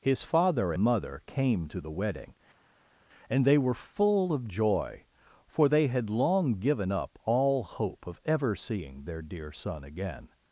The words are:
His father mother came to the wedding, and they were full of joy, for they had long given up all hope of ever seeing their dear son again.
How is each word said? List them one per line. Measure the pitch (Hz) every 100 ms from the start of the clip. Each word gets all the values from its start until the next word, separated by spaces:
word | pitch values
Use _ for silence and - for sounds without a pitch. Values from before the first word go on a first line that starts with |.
His | 135 131
father | - 165 180 143 92 80
mother | 110 113 69 69 -
came | - 131 101 78
to | 95
the | 76
wedding, | 80 104 76 - - _ _ _ _ _ _ _ - -
and | 135
they | 131 147
were | 127
full | 120 - - 208 202 185
of | 147 117
joy, | 90 107 92 62 53 _ _ _ - _
for | - 143
they | 151 143
had | 127 110
long | 107 143 190 156
given | 101 113 131 92
up | 98 69 - -
all | 120 139 135
hope | 101 - 104 - -
of | -
ever | - 156 135 98
seeing | - 107 71 69
their | 71 82
dear | 78 85 76
son | - 85 78
again. | 69 78 95 65 117 _ _